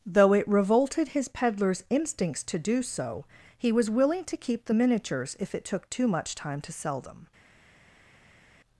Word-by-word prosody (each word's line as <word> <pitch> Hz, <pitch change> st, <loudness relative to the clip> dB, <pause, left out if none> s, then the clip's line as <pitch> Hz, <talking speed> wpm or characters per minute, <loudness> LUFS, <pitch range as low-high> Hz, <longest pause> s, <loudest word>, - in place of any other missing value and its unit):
Though 200 Hz, 0 st, +7 dB
it 205 Hz, +1 st, +3 dB
revolted 235 Hz, +9 st, +3 dB
his 280 Hz, -3 st, -2 dB
peddler's 200 Hz, -9 st, 0 dB
instincts 250 Hz, -, -1 dB
to -, -, -3 dB
do 220 Hz, +9 st, 0 dB
so, 250 Hz, -, -6 dB, 0.3 s
he 240 Hz, -2 st, 0 dB
was 230 Hz, -1 st, +2 dB
willing 275 Hz, +10 st, +2 dB
to 330 Hz, -, -6 dB
keep 240 Hz, -7 st, -4 dB
the 230 Hz, -, -1 dB
miniatures 215 Hz, -, +1 dB
if 195 Hz, -, -5 dB
it -, -, -10 dB
took 195 Hz, -, -6 dB
too 250 Hz, 0 st, 0 dB
much 215 Hz, -, -2 dB
time 145 Hz, -2 st, -7 dB
to 165 Hz, -, -12 dB
sell 150 Hz, -5 st, -5 dB
them. -, -, -19 dB
220 Hz, 170 wpm, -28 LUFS, 190-255 Hz, 0.3 s, Though